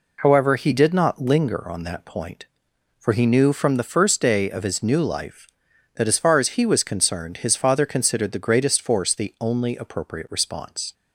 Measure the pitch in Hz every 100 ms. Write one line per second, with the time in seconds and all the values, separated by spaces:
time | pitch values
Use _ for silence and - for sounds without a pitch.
0 | _ - 143 143 135 131 156 131 156 180
1 | 160 - 127 151 143 95 90 85 85 87
2 | - 98 82 - - _ _ _ _ _
3 | - 110 120 127 139 143 147 127 117 170
4 | 202 - 131 104 98 95 101 - 110 147
5 | 135 73 76 - - _ _ _ _ -
6 | 110 - 165 151 123 - 233 139 - 98
7 | - 87 82 - 117 - 131 139 143 135
8 | - 117 104 98 - 117 135 - - 107
9 | 87 - 101 _ 117 120 120 120 - -
10 | 80 80 - 85 - 85 - - - _
11 | _